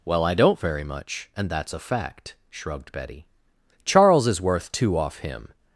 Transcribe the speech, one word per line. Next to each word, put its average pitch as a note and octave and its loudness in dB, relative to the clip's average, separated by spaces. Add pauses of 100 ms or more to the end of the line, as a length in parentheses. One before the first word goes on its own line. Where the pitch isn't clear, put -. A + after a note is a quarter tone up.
"Well, E2 0
I F2 0
don't C3 4
very D2+ -4
much, - -10
and G2+ -4
that's D#2+ -6
a D#2+ -10
fact," - -8 (140)
shrugged - -10
Betty. C2 -12 (580)
"Charles F#3 6
is F#2+ 0
worth F2+ -2
two G2 0
off D2+ -4
him. B1+ -12 (220)